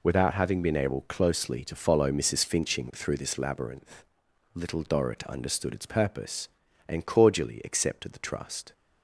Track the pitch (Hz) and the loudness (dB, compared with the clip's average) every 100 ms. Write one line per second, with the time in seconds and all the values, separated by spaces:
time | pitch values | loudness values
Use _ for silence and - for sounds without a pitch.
0 | 85 92 92 92 92 92 85 76 67 65 | 4 4 4 2 0 2 0 0 0 -2
1 | - - 87 82 - 62 69 - - 78 | -6 2 2 2 -4 -6 -8 -2 2 4
2 | 69 71 - 69 - 85 78 - 62 - | 4 2 0 0 0 0 0 -4 -6 -8
3 | - 71 69 - 67 - 62 65 - - | -4 -2 -4 -4 -4 -4 -8 -10 -18 -20
4 | _ _ _ _ _ 85 85 82 76 76 | _ _ _ _ _ -10 -6 -4 0 0
5 | 64 57 - 67 62 - 65 - - 113 | 0 -4 -10 -8 -6 -4 -6 -8 -4 0
6 | 104 - - - - _ _ _ - 82 | 0 -2 -10 -10 -12 _ _ _ -6 -6
7 | - - 113 95 62 55 - - - - | 2 8 8 8 -4 -6 -6 -2 -2 -4
8 | - - - - - - - _ _ _ | -14 -10 -8 -8 -8 -12 -14 _ _ _